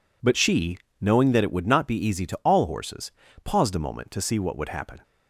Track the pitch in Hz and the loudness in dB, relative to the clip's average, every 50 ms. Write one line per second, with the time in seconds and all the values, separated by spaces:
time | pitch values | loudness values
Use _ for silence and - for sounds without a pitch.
0 | _ _ _ _ - 123 123 - - - 196 120 82 85 90 - _ _ _ _ | _ _ _ _ 2 2 2 4 2 2 2 0 0 -2 -6 -10 _ _ _ _
1 | 95 101 110 123 131 135 120 113 104 - - 90 87 104 131 156 - - 117 104 | 2 4 4 6 6 4 4 4 2 2 -2 -2 2 2 2 2 2 -2 -4 -2
2 | 90 110 95 85 90 80 92 - _ 160 190 190 120 80 67 53 - - - - | -2 -2 -2 -2 -4 -6 -8 -4 _ 2 2 2 2 0 -4 -8 -8 -10 -12 -12
3 | - - _ _ _ - _ - _ - - 208 156 104 92 85 76 65 57 58 | -14 -16 _ _ _ -20 _ -16 _ -2 0 2 2 2 0 -4 -4 -4 -6 -10
4 | 62 - - 98 - - 117 107 92 87 - 67 73 - - 78 65 - - - | -12 -10 -8 -6 -4 -2 -2 0 -2 -2 -4 -4 -6 -6 -6 -10 -10 -10 -16 -20
5 | _ _ _ _ _ | _ _ _ _ _